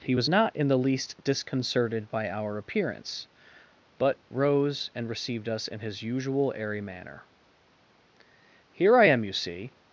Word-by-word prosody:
He 130 - 0
was 125 -1 +2
not 220 +4 +4
in 150 -2 0
the 135 - +4
least 130 +1 0
disconcerted 120 -5 -1
by 110 -1 -3
our 105 0 -5
appearance, 105 - -4 0.7
but - - +2
rose 140 +2 +1
and 115 -1 -6
received 115 0 -5
us 110 0 -3
in 110 - -11
his 110 -2 -8
usual 130 +3 -1
airy 105 -1 -5
manner. 95 -2 -13 1.5
"Here 250 - +6
I 230 - +10
am, 130 - +7
you 100 - -8
see!" 90 -1 -5
120 Hz, 150 wpm, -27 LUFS, 105-135 Hz, 1.5 s, I